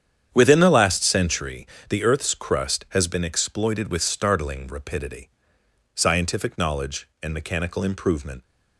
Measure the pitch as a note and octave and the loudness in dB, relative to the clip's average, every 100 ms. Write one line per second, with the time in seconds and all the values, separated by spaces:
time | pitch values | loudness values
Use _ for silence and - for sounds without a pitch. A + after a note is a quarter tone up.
0 | _ _ _ A#2+ B2 D3+ F3+ C3+ G2 - | _ _ _ 4 8 8 8 6 4 2
1 | - G2 E2+ - C#2 B1+ - - - G#2 | 0 0 0 -4 -8 -12 -16 -20 -6 0
2 | G#2 D3 - - - D2 C#2 - - F#2+ | 2 2 0 -6 -2 -2 0 -6 -2 -2
3 | F2 F2 E2+ - - - A2 G#2+ G2+ F2 | -2 -2 -4 -4 -4 -2 -2 -2 -4 -2
4 | - - G#2 F#2 D2 C2+ C2 C#2+ - E2+ | -4 -2 0 0 -2 -8 -10 -12 -8 -8
5 | - A#1+ - _ _ _ _ _ _ - | -8 -12 -20 _ _ _ _ _ _ -2
6 | F2 F2 F2 G#2+ B2 - D#2+ D2 C#2 C#2 | 0 2 0 -2 -6 -2 -2 -2 -6 -8
7 | - _ D#2+ D#2 - F2 F2 - F#2+ F#2 | -14 _ -8 -8 -6 -4 -4 -2 -4 -2
8 | - D#2 C#2 B1+ _ _ _ | -2 -2 -6 -14 _ _ _